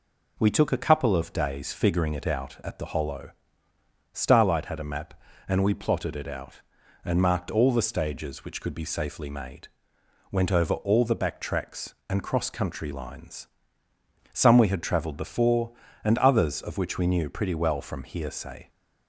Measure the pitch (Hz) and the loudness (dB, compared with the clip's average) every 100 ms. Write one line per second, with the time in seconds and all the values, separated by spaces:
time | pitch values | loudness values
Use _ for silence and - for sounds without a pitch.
0 | _ _ _ _ 110 - 151 123 - 156 | _ _ _ _ 2 4 2 2 4 4
1 | 117 90 82 - 71 69 69 - 107 87 | 6 2 0 -2 -2 -4 -8 0 2 2
2 | 78 73 85 69 67 - - - 78 85 | 0 -2 -2 -4 -6 -10 -12 -10 -6 -4
3 | 76 69 71 _ _ _ _ _ _ _ | -4 -6 -12 _ _ _ _ _ _ _
4 | _ - - 123 104 82 76 73 73 73 | _ -10 4 6 6 2 -2 -8 -6 -6
5 | 78 - - - - 95 98 98 - 92 | -8 -18 -20 -18 -2 2 2 0 -2 -2
6 | 82 76 71 67 67 - _ _ _ _ | -2 -6 -8 -8 -12 -18 _ _ _ _
7 | 87 87 92 90 - 110 127 120 - 90 | 0 2 4 2 0 2 4 2 0 -2
8 | 78 69 73 69 90 - 87 78 78 - | -2 -4 -8 -10 -12 -8 -6 -6 -6 -4
9 | 76 - 73 71 64 - - _ _ _ | -6 -6 -8 -8 -10 -14 -20 _ _ _
10 | _ _ _ 98 90 90 85 92 98 110 | _ _ _ 0 2 4 2 0 2 2
11 | 113 110 90 - - 85 - - - _ | 4 0 -2 -4 -4 -4 -4 -14 -14 _
12 | - 95 - 127 - - 98 - 76 69 | -4 -4 0 -4 -4 -4 -4 -2 -8 -8
13 | 62 67 65 - - _ _ _ _ _ | -10 -12 -16 -18 -20 _ _ _ _ _
14 | _ _ _ - 127 123 107 92 - 85 | _ _ _ 2 6 8 6 0 0 -2
15 | 80 76 - - 120 120 117 - - - | -2 -8 -8 0 2 0 -4 -12 -20 -4
16 | 110 113 135 123 78 - - 98 90 - | 0 4 4 4 2 -2 -8 -4 -4 0
17 | 90 90 76 - 95 82 82 73 - 71 | 0 0 -2 -4 -4 0 0 -2 -6 -10
18 | 69 87 76 - 69 64 - _ _ _ | -8 -6 -6 -8 -12 -14 -20 _ _ _